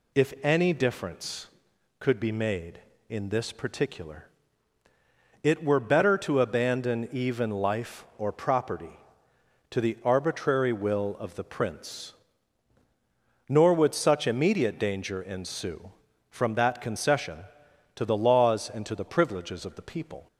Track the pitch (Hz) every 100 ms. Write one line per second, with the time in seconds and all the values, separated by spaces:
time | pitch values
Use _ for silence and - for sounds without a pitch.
0 | _ 139 131 - 143 165 180 147 127 -
1 | 92 76 - - - _ _ _ _ _
2 | - 113 110 110 110 95 85 - _ _
3 | _ 110 98 110 - - 123 - 143 -
4 | 80 76 - _ _ _ _ _ _ _
5 | _ _ _ _ 147 160 156 143 107 147
6 | 196 196 - 139 117 120 123 123 123 117
7 | 113 135 127 120 113 101 98 110 113 -
8 | - - 104 - - 127 - 85 80 -
9 | _ _ _ _ _ _ _ 127 117 110
10 | 123 131 156 156 - 135 127 110 104 104
11 | 101 98 101 90 95 - 104 73 - -
12 | - _ _ _ _ _ _ _ _ _
13 | _ _ _ _ - 143 175 165 147 -
14 | 165 147 131 117 165 208 113 92 104 95
15 | 92 95 90 92 90 - 98 80 92 _
16 | _ _ _ - 120 110 120 123 120 104
17 | - 139 - 78 95 - _ _ _ -
18 | 107 107 117 123 120 110 - 113 104 107
19 | 98 - 156 95 87 90 95 - - 170
20 | 151 71 -